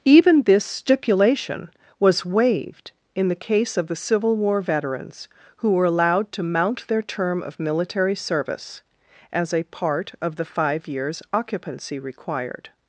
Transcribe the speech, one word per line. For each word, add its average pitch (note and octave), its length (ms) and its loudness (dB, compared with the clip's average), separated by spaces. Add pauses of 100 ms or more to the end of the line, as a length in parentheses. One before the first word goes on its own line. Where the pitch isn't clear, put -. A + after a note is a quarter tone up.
Even D#4 360 8
this G3+ 240 4
stipulation A#3 1040 0 (300)
was F#3+ 240 4
waived G3+ 680 -2 (240)
in F#3+ 120 0
the F3+ 80 0
case A3 400 -2
of E3 120 -2
the E3 100 -4
Civil A3 400 0
War G3+ 240 0
veterans D3 680 -4 (300)
who A3 140 -2
were F3+ 120 2
allowed E3+ 480 2
to F#3+ 120 -8
mount E3+ 440 -2
their A3 140 0
term F3+ 420 -4
of - 160 -12
military F3 560 -2
service - 680 -6 (520)
as E3+ 200 -2
a E3 100 0
part D#3+ 580 -6
of D#3+ 160 -6
the D#3+ 80 -4
five D#3 420 -4
years' C#3 340 -6 (120)
occupancy D#3 680 -6
required. C3+ 720 -8 (180)